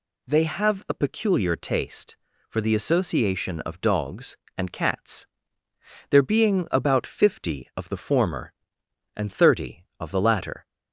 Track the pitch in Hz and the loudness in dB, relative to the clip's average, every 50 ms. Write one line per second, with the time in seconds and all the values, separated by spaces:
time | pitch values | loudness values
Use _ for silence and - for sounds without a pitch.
0 | _ _ _ _ _ - 139 156 165 156 - - 208 214 208 196 - - - _ | _ _ _ _ _ 0 0 2 2 0 -2 0 0 0 0 -2 -6 -10 -4 _
1 | 147 135 - - - 214 185 135 95 87 85 82 - - 117 85 69 69 - - | -4 -4 -4 -4 0 0 2 2 2 0 0 -2 -2 -2 -2 -2 -2 -4 -8 -10
2 | - - - _ _ _ _ _ _ _ - 110 104 110 110 104 - - 170 175 | -10 -10 -14 _ _ _ _ _ _ _ -4 -2 0 2 0 0 2 2 0 0
3 | 180 - - 147 117 98 95 - - - 85 80 - - 82 - - 110 98 82 | 0 0 0 0 2 0 0 -2 -4 -6 -6 -4 -6 -8 -8 -2 0 2 2 2
4 | 69 67 85 117 127 - - _ _ _ _ - - 180 - - 175 123 - _ | 0 -4 -8 -10 -10 -12 -12 _ _ _ _ -6 -6 -6 -4 -2 -2 -2 -2 _
5 | _ - - - - _ _ _ _ _ _ _ _ _ _ _ _ - - - | _ -8 -8 -8 -8 _ _ _ _ _ _ _ _ _ _ _ _ -20 -20 -20
6 | - _ - 139 135 - 214 226 220 214 196 185 170 - - 127 127 147 135 127 | -6 _ 4 4 4 4 2 4 4 4 2 0 0 0 -2 0 2 2 0 0
7 | - - - - - 202 - - - 170 76 67 - _ _ - - - 98 - | 0 -4 0 2 2 2 2 -2 -6 -6 -6 -6 -8 _ _ -10 -6 -6 -8 -10
8 | - - 147 131 110 87 76 64 58 - _ _ _ _ _ _ _ _ _ _ | -2 0 2 2 2 2 -2 -6 -10 -12 _ _ _ _ _ _ _ _ _ _
9 | _ _ _ - 107 104 - - 175 160 127 - 76 62 - - _ _ _ _ | _ _ _ -6 -6 -6 2 4 4 4 6 4 -4 -10 -10 -18 _ _ _ _
10 | 85 80 95 95 98 113 110 92 80 82 - - _ _ _ _ _ _ | -10 -2 -2 2 2 2 2 2 -2 -8 -12 -12 _ _ _ _ _ _